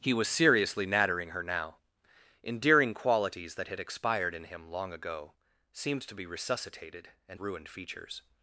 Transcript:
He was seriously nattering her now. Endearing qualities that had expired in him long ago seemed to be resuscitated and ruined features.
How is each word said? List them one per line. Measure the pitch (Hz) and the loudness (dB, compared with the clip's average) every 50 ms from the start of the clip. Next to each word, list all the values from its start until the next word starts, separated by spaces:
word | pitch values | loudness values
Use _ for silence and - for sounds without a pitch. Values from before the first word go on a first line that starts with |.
He | - 135 123 | 2 2 2
was | 113 107 | 4 2
seriously | - - - 165 156 127 110 98 - - 104 98 | 0 2 6 8 8 8 8 6 2 0 -2 0
nattering | 92 98 104 104 92 90 87 87 82 | 2 4 4 4 4 2 -2 -2 -6
her | 82 90 87 | -8 -8 -4
now. | 87 90 85 80 80 - _ _ _ _ _ _ _ _ - - _ _ _ - | -4 -4 -4 -4 -6 -10 _ _ _ _ _ _ _ _ -20 -20 _ _ _ -8
Endearing | - 120 113 117 147 156 151 139 117 104 | -8 -6 0 6 6 8 8 6 4 -2
qualities | - - 127 117 110 101 95 - 90 87 82 - | -2 2 4 4 4 4 0 -2 -6 -12 -10 -8
that | - 92 | -8 -6
had | - 98 92 | -6 -6 -8
expired | 90 - - - - 117 113 104 90 87 85 | -8 -10 -8 -4 0 0 0 2 0 -2 -2
in | 82 82 | -6 -12
him | 80 90 85 82 82 | -12 -14 -14 -12 -8
long | 82 90 95 92 | -6 -6 -6 -6
ago | 85 82 82 87 82 78 76 76 _ _ _ _ _ _ _ _ | -8 -8 -6 -6 -6 -6 -8 -12 _ _ _ _ _ _ _ _
seemed | _ - - 143 143 135 | _ -8 -4 -4 -4 -4
to | - - 107 | -6 -10 -12
be | 101 92 | -12 -10
resuscitated | 85 85 82 - - 127 - - 95 - - 85 80 78 87 85 - _ _ _ - | -10 -8 -8 -4 -4 -4 -4 -4 -12 -12 -14 -16 -14 -14 -16 -18 -18 _ _ _ -18
and | 95 - | -14 -8
ruined | 95 101 92 82 78 - | -8 -8 -8 -8 -12 -14
features. | - 95 92 - - - - - - - _ _ _ _ | -14 -12 -12 -12 -12 -14 -14 -14 -16 -16 _ _ _ _